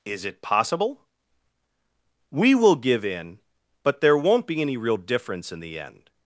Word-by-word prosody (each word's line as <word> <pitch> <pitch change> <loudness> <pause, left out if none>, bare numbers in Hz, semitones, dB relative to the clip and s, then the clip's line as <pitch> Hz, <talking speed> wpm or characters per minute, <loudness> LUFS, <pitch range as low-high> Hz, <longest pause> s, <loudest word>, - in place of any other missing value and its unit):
"Is 100 -2 -8
it 100 - -9
possible?" 205 - -1 1.3
"We 270 +2 +5
will 215 -7 +6
give 125 -5 -1
in, 90 -1 -8 0.4
but 140 0 -1
there 145 -1 +6
won't 210 +10 +2
be 165 -2 -4
any 145 -3 -2
real 115 -2 -2
difference 95 -2 -6
in 85 - -12
the 80 -1 -12
end. 70 -5 -16
125 Hz, 165 wpm, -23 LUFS, -, 1.3 s, will